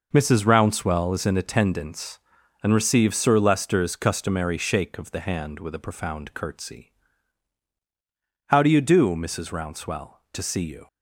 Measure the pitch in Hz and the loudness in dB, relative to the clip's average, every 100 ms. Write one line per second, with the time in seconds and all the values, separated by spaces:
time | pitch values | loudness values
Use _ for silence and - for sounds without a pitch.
0 | _ 147 135 123 101 113 107 - 98 87 | _ 2 4 4 6 6 6 2 -2 0
1 | 87 92 107 95 - 117 101 85 76 80 | 0 -2 0 -2 0 0 0 -2 -8 -12
2 | - - _ _ _ _ 104 110 - 123 | -14 -16 _ _ _ _ 0 2 2 2
3 | 110 - - 110 101 95 - 98 87 - | 2 2 2 4 4 2 0 0 0 0
4 | 110 - - 95 87 85 - 107 85 - | -2 0 -4 -2 -2 -4 -2 -2 -2 -10
5 | 87 80 98 87 76 73 82 76 - - | -12 -8 -6 -6 -6 -10 -10 -10 -12 -10
6 | 82 78 73 - 80 - - - - _ | -8 -8 -12 -10 -10 -10 -16 -16 -20 _
7 | _ _ _ _ _ _ _ _ _ _ | _ _ _ _ _ _ _ _ _ _
8 | _ _ _ _ _ 143 147 156 127 175 | _ _ _ _ _ 4 6 4 4 4
9 | 107 82 82 - 80 85 78 - - 78 | 4 0 -6 -8 -8 -8 -8 -10 -10 -10
10 | 69 _ _ - - 101 82 67 - _ | -10 _ _ -10 -6 -4 -6 -10 -20 _